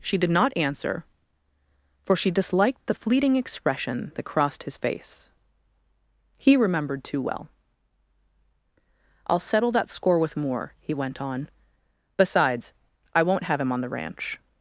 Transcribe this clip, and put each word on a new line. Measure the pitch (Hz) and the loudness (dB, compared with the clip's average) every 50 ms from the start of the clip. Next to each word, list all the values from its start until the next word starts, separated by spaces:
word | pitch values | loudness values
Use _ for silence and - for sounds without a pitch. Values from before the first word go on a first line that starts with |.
She | - - - | -4 -2 0
did | 180 180 170 | 0 2 2
not | 170 170 208 269 - | 4 2 2 2 0
answer, | - 156 139 143 - - - - - - _ _ _ _ _ _ _ _ _ _ _ _ _ _ _ _ _ _ _ _ | -2 -2 -2 -2 -4 -4 -4 -4 -4 -8 _ _ _ _ _ _ _ _ _ _ _ _ _ _ _ _ _ _ _ _
for | - 185 | 2 2
she | 175 - 196 | 2 2 0
disliked | 170 190 185 - - 180 196 240 269 _ _ | 2 0 0 2 2 2 2 2 0 _ _
the | - | -6
fleeting | 160 - - 220 247 269 277 269 262 | -6 -4 0 0 2 2 4 2 2
expression | 262 247 - - - _ 147 135 - - - 123 123 - 143 - | 0 -2 -4 -12 -2 _ -2 0 0 -4 -6 -6 -6 -6 -8 -8
that | - | -10
crossed | - - - 156 147 143 - - | -10 -4 0 0 0 0 -2 -8
his | - 139 - | -12 -12 -10
face. | - - - - - - - - - - _ _ _ _ _ _ _ _ _ _ _ _ _ _ _ _ _ _ _ _ _ _ _ | -4 -4 -4 -4 -4 -10 -20 -20 -20 -20 _ _ _ _ _ _ _ _ _ _ _ _ _ _ _ _ _ _ _ _ _ _ _
He | - 269 277 | 4 6 6
remembered | 262 233 190 180 160 147 139 139 139 - | 6 4 2 2 -2 -2 -4 -6 -8 -6
too | - - 139 | -6 -6 -4
well. | 127 - - - - - _ _ _ _ _ _ _ _ _ _ _ _ _ _ _ _ _ _ _ _ _ _ _ _ _ _ _ _ _ _ _ _ _ _ _ | -2 -4 -6 -6 -10 -16 _ _ _ _ _ _ _ _ _ _ _ _ _ _ _ _ _ _ _ _ _ _ _ _ _ _ _ _ _ _ _ _ _ _ _
"I'll | - - 175 | -2 -2 -2
settle | - - - 214 233 240 226 | 0 0 0 2 2 2 2
that | 233 - - | 0 -2 -2
score | - - - 185 175 165 | -10 -2 2 2 4 4
with | 160 160 - | 2 0 -2
Moore," | 156 151 135 127 113 - - - _ | -4 -2 -2 -2 -4 -6 -8 -12 _
he | _ - 151 | _ -6 -4
went | 139 135 131 131 - | -4 -4 -6 -6 -6
on. | 139 135 131 127 147 - _ _ _ _ _ _ _ _ _ _ _ _ _ | -6 -6 -4 -6 -8 -10 _ _ _ _ _ _ _ _ _ _ _ _ _
"Besides, | - 143 - - 185 156 135 123 120 - - _ _ _ _ _ _ _ _ _ | 2 2 2 4 2 2 2 0 -2 -8 -14 _ _ _ _ _ _ _ _ _
I | 165 165 | 2 2
won't | 180 190 - 185 | 4 0 0 0
have | 175 156 139 | -2 -2 0
him | 139 127 127 | 0 -2 -2
on | 123 | -2
the | 123 123 | -4 -6
ranch." | 135 123 78 80 - - - - - - _ _ _ _ | -6 -8 -8 -10 -10 -12 -12 -12 -12 -14 _ _ _ _